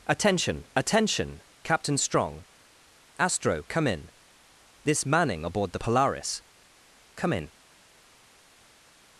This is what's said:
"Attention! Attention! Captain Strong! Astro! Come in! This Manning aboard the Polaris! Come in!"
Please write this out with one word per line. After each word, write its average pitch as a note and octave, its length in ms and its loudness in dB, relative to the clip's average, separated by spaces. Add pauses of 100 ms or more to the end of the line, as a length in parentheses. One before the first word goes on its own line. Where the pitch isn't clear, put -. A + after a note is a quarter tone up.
"Attention! D3+ 680 2
Attention! D3 680 0 (200)
Captain D3+ 340 0
Strong! E2+ 480 0 (720)
Astro! A2 440 0
Come D#3+ 240 0
in! E2+ 240 -4 (720)
This D3 220 0
Manning C3+ 400 0
aboard F#2 280 -2
the - 60 -4
Polaris! A#2 640 0 (760)
Come F3 180 -2
in!" D#2 180 -4 (1700)